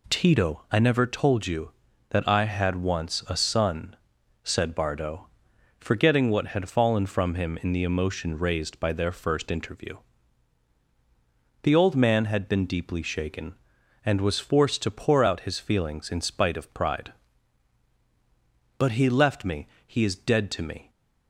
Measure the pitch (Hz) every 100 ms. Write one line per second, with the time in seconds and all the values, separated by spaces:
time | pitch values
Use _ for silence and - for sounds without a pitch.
0 | - - 180 135 85 78 _ 107 120 120
1 | 123 - 147 123 92 80 76 _ _ _
2 | _ 101 - 104 107 101 95 92 90 85
3 | 80 - - 87 - 113 104 80 87 -
4 | _ _ _ _ - - 82 80 78 73
5 | 78 80 - _ _ _ _ _ - 110
6 | 160 147 123 104 98 104 90 - 117 110
7 | 98 - 90 87 85 82 87 90 90 90
8 | 95 - 85 78 87 82 78 - 82 80
9 | 85 - 85 78 - 82 - - - -
10 | _ _ _ _ _ _ _ _ _ _
11 | _ _ _ _ _ _ 147 156 190 143
12 | 120 110 110 104 95 98 95 90 - 85
13 | 82 - 78 - 80 - _ _ _ _
14 | 110 101 101 - - 143 143 - - -
15 | - 147 110 87 - - - 104 80 78
16 | - 87 - - 95 80 - - 80 69
17 | - _ _ _ _ _ _ _ _ _
18 | _ _ _ _ _ _ _ _ 135 113
19 | 131 123 143 - 92 76 - _ _ -
20 | 107 92 - 113 101 - 80 - - _
21 | _ _